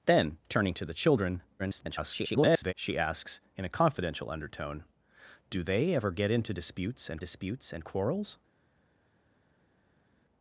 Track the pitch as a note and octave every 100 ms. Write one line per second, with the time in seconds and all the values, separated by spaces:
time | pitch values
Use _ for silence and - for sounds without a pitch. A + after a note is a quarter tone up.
0 | - E3+ D#2+ D2+ _ A#2 G2 F2 D#2 E2
1 | - C3 F#2 F2+ - _ F#2+ - D#2+ D2+
2 | - - - G#2 D3 E3+ F#2 - - D#2
3 | D#2+ D#2+ - - _ - F#2 - E3 -
4 | F2 - A#1 D#2 D2 - D2 D2+ - _
5 | _ _ - - _ F#2 E2+ G2 E3+ D#3
6 | G#2 E2+ G2+ A#2 A2 F2+ - - F#2 C3
7 | - D#2+ F2+ - F#2+ C3 - E2 - G2
8 | G2+ F#3+ G#3 - _ _ _ _ _ _
9 | _ _ _ _ _ _ _ _ _ _
10 | _ _ _ _